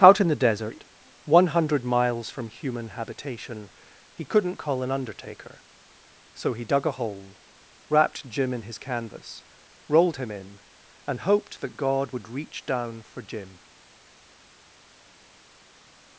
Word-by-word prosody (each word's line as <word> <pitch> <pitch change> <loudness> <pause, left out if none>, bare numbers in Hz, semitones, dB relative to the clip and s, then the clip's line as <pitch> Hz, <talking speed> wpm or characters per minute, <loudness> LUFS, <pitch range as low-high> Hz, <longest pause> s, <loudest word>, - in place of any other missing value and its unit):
Out 190 +3 +13
in 195 -4 +4
the 155 - +3
desert 110 -4 +1 0.4
one 175 +4 +8
hundred 155 -5 +2
miles 120 -2 +1
from 120 -4 -7
human 115 0 -6
habitation 115 -3 -8 0.5
he - - -8
couldn't 185 -4 +2
call 135 -4 -2
an 130 +1 -2
undertaker, 130 -6 -7 0.7
so - - -1
he 120 +1 -7
dug 140 +4 +2
a - - +3
hole, 100 -5 -7 0.5
wrapped 150 -3 +3
Jim 130 +2 0
in 120 - -4
his 115 +1 -10
canvas, 120 -4 -7 0.5
rolled 165 0 +6
him 130 -4 -5
in 100 -1 -11 0.5
and - - -3
hoped 205 +3 +1
that - - -7
God 135 -1 0
would 120 -3 -8
reach 140 +6 -8
down 115 -3 -3
for 125 - -12
Jim. 95 -3 -11
125 Hz, 135 wpm, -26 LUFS, 115-145 Hz, 0.7 s, Out